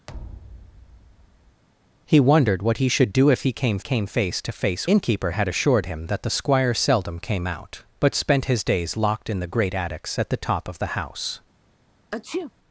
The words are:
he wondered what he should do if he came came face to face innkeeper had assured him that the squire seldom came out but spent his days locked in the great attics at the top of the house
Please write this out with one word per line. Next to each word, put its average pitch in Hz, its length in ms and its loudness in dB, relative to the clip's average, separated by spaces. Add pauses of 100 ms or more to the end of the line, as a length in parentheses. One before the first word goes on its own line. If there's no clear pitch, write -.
(2000)
he 151 120 6
wondered 123 420 4
what 110 160 0
he 131 100 2
should 117 240 2
do 139 180 6
if 127 120 2
he 131 100 0
came 107 280 -2
came 110 280 -2
face 98 360 -2
to - 100 -6
face 92 360 -2
innkeeper 110 440 2
had 95 160 0
assured 104 400 2
him 82 180 -6
that 98 160 -4
the 120 80 -4
squire 131 460 0
seldom 98 420 0
came 90 300 -4
out - 340 -10 (180)
but 143 140 2
spent 139 320 0
his 120 160 0
days 87 340 -2
locked 107 320 0
in 98 120 -2
the 87 80 -4
great 98 260 0
attics 87 460 -6
at 110 100 -2
the 127 80 0
top 90 300 -4
of 90 100 -10
the - 160 -6
house - 460 -8 (1300)